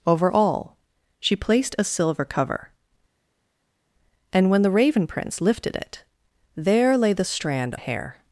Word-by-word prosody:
Over 170 +2 +3
all 215 +2 +1 0.4
she 205 - +1
placed 235 +5 0
a 205 - +1
silver 160 -6 -1
cover, 135 -2 -4 1.6
and 185 0 +4
when 200 +1 +4
the 200 -1 +3
Raven 220 - +3
prince - - -7
lifted 220 +6 0
it - - -10 0.5
there 235 +11 +3
lay 215 -4 +3
the 190 -1 -1
strand 135 -8 -3
hair. - - -8
195 Hz, 135 wpm, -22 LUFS, 165-215 Hz, 1.6 s, and